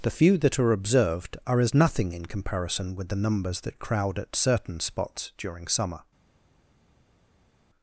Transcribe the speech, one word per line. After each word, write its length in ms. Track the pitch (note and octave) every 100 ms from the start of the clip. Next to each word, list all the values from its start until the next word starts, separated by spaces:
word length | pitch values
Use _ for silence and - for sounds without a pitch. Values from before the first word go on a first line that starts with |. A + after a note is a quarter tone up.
The 60 | A2+
few 300 | - E3 F#3+
that 180 | C#3 -
are 140 | A#2+
observed 680 | G#2 G2+ B2+ F#2+ E2+ - - -
are 120 | B2
as 140 | A#2+
nothing 400 | C#3 D#3+ - F#2
in 140 | E2+ E2+
comparison 680 | G#2 - F#2+ F2 - F#2+
with 140 | F#2 F2+
the 60 |
numbers 460 | G2 G#2+ G#2+ F#2 F2+
that 200 | - -
crowd 400 | - G#2+ G2+ F#2
at 160 | - -
certain 460 | C3 A#2 - E2+
spots 500 | - - - - - -
during 300 | G2 E2+ E2+
summer. 380 | - G2 E2 _ _ _ _ _ _ _ _ _ _ _ _ _ _ _ _ _ _